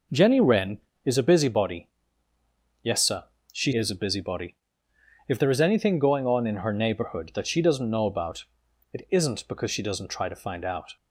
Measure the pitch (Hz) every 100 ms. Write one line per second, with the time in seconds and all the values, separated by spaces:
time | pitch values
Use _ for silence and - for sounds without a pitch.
0 | _ 135 208 269 156 107 95 107 _ _
1 | - 127 123 175 139 110 95 87 - _
2 | _ _ _ _ _ _ _ _ 113 117
3 | - 95 - _ _ - 147 117 101 95
4 | 101 98 92 90 87 _ _ _ _ _
5 | _ _ - 127 135 131 165 214 214 170
6 | 139 143 127 123 113 104 104 104 113 107
7 | - - 80 - - 165 165 135 117 110
8 | 107 92 82 80 - _ _ _ _ -
9 | - 190 151 107 - - 113 - 104 95
10 | 95 - 92 90 101 87 90 90 - -
11 | _